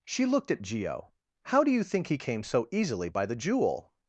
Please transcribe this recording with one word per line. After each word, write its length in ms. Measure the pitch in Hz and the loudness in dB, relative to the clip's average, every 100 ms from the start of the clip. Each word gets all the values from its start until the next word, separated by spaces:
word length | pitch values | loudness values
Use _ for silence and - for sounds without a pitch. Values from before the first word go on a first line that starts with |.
She 200 | - - | -6 -2
looked 260 | 254 277 - | 2 2 0
at 100 | 151 | -4
Geo. 500 | 95 113 87 64 - _ _ _ | -2 -4 -4 -6 -10 _ _ _
"How 200 | - 262 | 2 4
do 80 | 294 | 4
you 120 | 247 | 2
think 240 | 196 190 175 | 0 -2 0
he 100 | 147 | -2
came 280 | - 113 | -2 -4
so 240 | - 127 - | 0 0 0
easily 380 | 202 196 98 87 | -2 0 -2 -2
by 160 | 98 98 | -2 -2
the 100 | 117 | -2
jewel? 560 | 143 254 101 64 - _ | -2 0 0 -2 -10 _